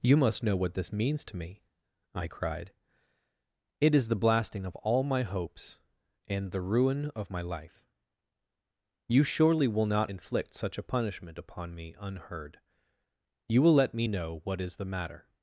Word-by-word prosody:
"You 130 +4 +8
must 125 -7 +3
know 105 -4 +2
what 90 -1 -1
this 95 -1 -4
means 125 +8 -1
to 100 - -10
me!" 90 +4 -10 0.5
I - - -4
cried. - - -6 1.1
"It 150 +1 +5
is 140 -6 +5
the 115 - +1
blasting 110 -2 +2
of 95 - -8
all 120 +5 +2
my 135 -2 +1
hopes 95 -7 -6 0.5
and 100 -1 -3
the 95 - -3
ruin 130 +9 +1
of 105 -7 -8
my 90 -2 -5
life! 85 -2 -9 1.2
You 130 +5 +7
surely 160 -1 +4
will 110 -1 +1
not 105 0 +1
inflict 95 -2 -4
such - - -5
a - - -5
punishment 100 -9 -4
upon 85 -1 -10
me 80 -1 -12
unheard. 90 -6 -10 0.9
You 120 +4 +5
will 165 0 +9
let 135 -5 +5
me 115 0 0
know 85 -7 -3
what 95 -1 -4
is 90 0 -5
the 100 - -6
matter. 95 -3 -7
105 Hz, 170 wpm, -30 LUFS, 90-125 Hz, 1.2 s, will